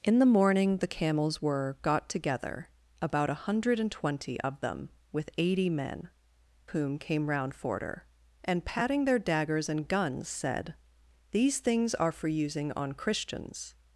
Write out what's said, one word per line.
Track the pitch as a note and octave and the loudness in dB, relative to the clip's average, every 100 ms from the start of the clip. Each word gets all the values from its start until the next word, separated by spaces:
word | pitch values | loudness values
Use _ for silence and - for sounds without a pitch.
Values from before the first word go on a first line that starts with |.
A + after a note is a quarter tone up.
In | - A#3+ | 6 6
the | |
morning | C4 G#3+ G3 F#3+ G3 F#3+ | 8 8 8 6 4 2
the | F3+ | -2
camels | - D#3 D3+ D#3 D#3 | 0 0 2 0 0
were | D3+ C#3 C3+ C3+ | 0 0 -2 -2
got | D#3 D3+ - | 0 0 0
together | F3+ D#3 C3 - - - _ _ - | -4 -2 -2 -4 -8 -14 _ _ -8
about | D#3+ D3+ D3 | -2 0 0
a | D3 | -2
hundred | - G#3+ A#3+ A#3 | -2 0 2 0
and | A3 | 0
twenty | - D3+ C#3+ - A#2+ | -2 -4 -4 -6 -4
of | C3+ C#3 | -4 -4
them | A#2+ C#2 C#3 - _ | -6 -6 -10 -16 _
with | D3+ D3+ - | -6 -4 0
eighty | E3+ F#3+ F#3 | 0 2 0
men, | D#3 C3+ - F3 _ _ _ _ _ - | 0 -4 -8 -12 _ _ _ _ _ -6
whom | D#3+ C#3+ C#3+ | -2 -2 -4
came | - D#3 D3+ | -2 -2 0
round | C#3+ C3 | -2 -4
Forder, | - C3+ F#2+ - - - _ _ _ - | -6 -4 -4 -6 -10 -16 _ _ _ -2
and | F3 | -2
patting | - - A#3+ C#4+ | -2 -2 0 2
their | C4+ B3 | 2 2
daggers | G3 D#3 D3+ D#3 D3+ | 2 0 2 0 0
and | D3+ D3+ | -2 0
guns | G3 E3+ B2+ - | 0 0 -2 -8
said, | - C#3 - E3 - _ _ - _ _ | -4 -2 -2 -4 -12 _ _ -20 _ _
"These | G3+ C4+ - | 2 2 2
things | - A#3 A#3 | 0 2 0
are | - E3 | 0 -2
for | - D#3+ | 0 -4
using | D#3 D3 D3+ D3 - | -2 -2 -2 -4 -4
on | C#3 | -6
Christians. | C#3 - G#3+ - - - - - - _ | -4 -2 -2 -4 -8 -10 -12 -16 -18 _